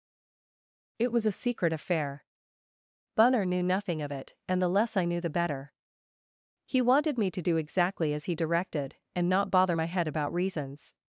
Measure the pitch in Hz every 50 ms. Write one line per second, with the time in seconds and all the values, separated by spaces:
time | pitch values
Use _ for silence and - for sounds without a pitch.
0 | _ _ _ _ _ _ _ _ _ _ _ _ _ _ _ _ _ _ _ _
1 | 226 247 226 233 202 214 190 - - 247 240 - 185 165 160 160 - - 175 160
2 | 147 143 139 143 _ _ _ _ _ _ _ _ _ _ _ _ _ _ _ _
3 | _ _ _ - 220 254 262 226 190 180 180 180 180 180 180 202 - - 165 156
4 | 147 147 143 135 - - - _ _ - 185 185 180 175 180 196 233 226 - 196
5 | 175 175 175 170 165 165 147 175 170 170 147 135 135 - _ _ _ _ _ _
6 | _ _ _ _ _ _ _ _ _ _ _ _ _ _ - 254 240 240 254 294
7 | 294 311 269 240 208 190 - 185 156 190 165 160 156 - - 190 175 185 - -
8 | 170 151 147 151 - - 170 151 170 156 170 170 190 _ - 151 139 135 - _
9 | _ _ _ 180 175 175 185 196 202 180 190 185 185 180 170 165 160 170 175 190
10 | 165 156 143 160 147 - - 175 185 190 - 165 139 135 139 143 - - _ _
11 | _ _